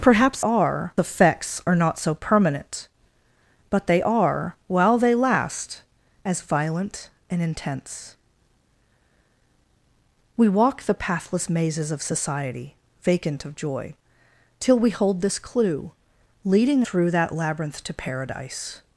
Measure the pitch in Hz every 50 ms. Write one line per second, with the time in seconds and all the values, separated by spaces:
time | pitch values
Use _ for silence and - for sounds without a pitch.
0 | - 254 233 208 262 269 - - - 208 233 220 170 139 139 147 - 170 _ -
1 | 170 - - - 190 165 - - - - - - - 180 180 170 170 160 - -
2 | - - - - - - 220 214 196 165 143 135 - _ - - - _ _ _
3 | _ _ _ _ _ _ _ _ _ _ _ _ _ _ - 196 - - 170 175
4 | - 208 226 233 185 147 139 143 156 175 - _ _ _ 185 180 180 208 240 233
5 | 240 240 240 240 254 262 220 139 120 - - - - - - - _ _ _ _
6 | _ _ _ _ _ 196 180 - - - 165 143 151 156 160 175 196 208 - -
7 | - - _ _ _ _ 180 170 170 165 156 - - 147 135 131 _ - - -
8 | - - - _ _ _ _ _ _ _ _ _ _ _ _ _ _ _ _ _
9 | _ _ _ _ _ _ _ _ _ _ _ _ _ _ _ _ _ _ _ _
10 | _ _ _ _ _ _ _ - 233 214 185 202 226 269 269 - - - 208 -
11 | - - 180 165 - - - 175 - - 165 170 165 160 151 160 151 151 160 143
12 | - - 165 - - - 139 143 143 131 113 120 120 143 _ _ _ _ _ _
13 | - 180 180 175 - 165 147 131 - - 147 - - 151 135 120 - - - _
14 | _ _ _ _ _ _ _ _ _ _ _ _ - - 254 240 220 240 180 -
15 | 208 196 202 180 185 196 - - - - - 247 226 190 156 135 - 156 _ _
16 | _ _ _ _ _ _ _ _ _ 190 190 208 240 269 294 262 233 - - 180
17 | 175 175 170 170 165 - 156 160 165 156 156 156 160 147 - - - - 160 -
18 | - 143 131 131 131 131 - - 131 123 - - - - - - _ _ _